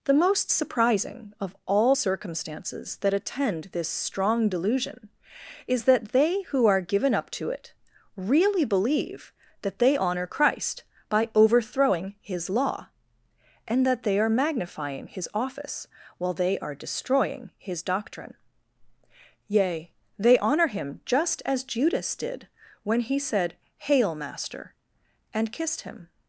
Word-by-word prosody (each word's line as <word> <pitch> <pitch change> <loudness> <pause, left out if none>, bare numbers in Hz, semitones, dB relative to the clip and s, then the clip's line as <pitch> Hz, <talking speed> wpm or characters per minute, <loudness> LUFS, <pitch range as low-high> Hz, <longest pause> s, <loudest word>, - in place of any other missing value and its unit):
The 275 - +4
most 370 +6 +4
surprising 230 -1 +1
of 195 -1 -6
all 215 +7 +5
circumstances 190 - -3
that 200 -1 +1
attend 200 - -2
this 170 -2 -3
strong 215 +3 +1
delusion, 210 +3 -2 0.6
is 250 -3 0
that 250 -5 +4
they 325 +9 +3
who 255 -5 +3
are 195 -2 +5
given 200 +9 +1
up - - -2
to - - -4
it, - - -8 0.4
really 315 - +3
believe 220 +7 -1 0.3
that 200 -2 -4
they 260 +4 +5
honor 180 -3 -1
Christ 295 +10 +1 0.3
by 220 +2 +2
overthrowing 220 -3 +4
His 180 -2 -5
law, 255 +7 -1 0.8
and 255 +3 +2
that 255 -2 +1
they 200 -3 +1
are 220 +2 +3
magnifying 200 - -2
His 185 -3 -6
office 265 +6 -4 0.3
while 180 0 -2
they 180 +2 0
are 150 - -6
destroying 260 - -1
His 175 -4 -6
doctrine! 190 +3 -4 1.1
Yea, 180 -6 0 0.2
they 240 +4 +7
honor 335 +3 +3
Him 170 - -7
just 290 +7 +1
as 265 -1 0
Judas 260 +6 0
did - - -7 0.3
when 225 +3 +1
he 270 +4 -1
said, 200 -11 -1 0.2
'Hail, 245 - +2
Master, 150 -2 -8 0.6
and 220 0 -2
kissed 320 +2 -3
Him. 175 - -14
220 Hz, 135 wpm, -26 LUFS, 190-265 Hz, 1.1 s, they